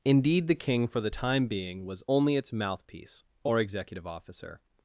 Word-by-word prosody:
Indeed, 145 +6 +5
the 170 - +5
king 120 -5 +1
for 120 +1 -2
the 110 -2 -2
time 130 +3 +1
being 95 -3 -6
was 95 -1 -10
only 140 +2 +4
its 135 - -3
mouthpiece, 100 -4 -7 0.2
or 115 0 +2
executive 100 -4 -4
officer. 85 -1 -13
115 Hz, 175 wpm, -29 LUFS, 95-135 Hz, 0.2 s, Indeed